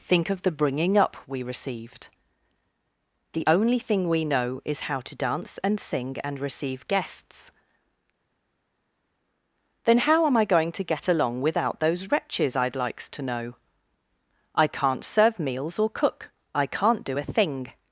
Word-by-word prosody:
Think 175 -1 +2
of 195 -2 -2
the 185 - +1
bringing 155 +5 +1
up 200 - +4
we 135 -1 -5
received. 125 -1 -6 1.2
The 160 - -4
only 220 +10 +4
thing 205 -7 -1
we 165 -1 +2
know 130 -3 -1
is 150 -1 -4
how 135 -3 -3
to - - -7
dance - - -2
and 205 +2 0
sing 130 +1 -3
and 140 -1 -5
receive 135 -1 -3
guests. 195 -1 -3 2.3
Then 230 0 +6
how 315 +5 +5
am 275 - +3
I 225 - +5
going 170 -4 +2
to 195 - -1
get 160 -3 -3
along 130 -8 +1
without 155 +3 0
those 175 +5 0
wretches, 140 - 0
I'd 125 +1 0
likes 125 -3 -4
to 145 - -7
know. 120 -1 -5 1.0
I 155 - +5
can't 135 -3 0
serve 220 0 +5
meals 145 +4 -3
or 215 0 +3
cook. 285 +5 -2 0.2
I 145 -2 +1
can't 220 - +1
do 135 +1 -2
a 145 - -1
thing." 145 - -1
155 Hz, 155 wpm, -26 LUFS, 135-195 Hz, 2.3 s, Then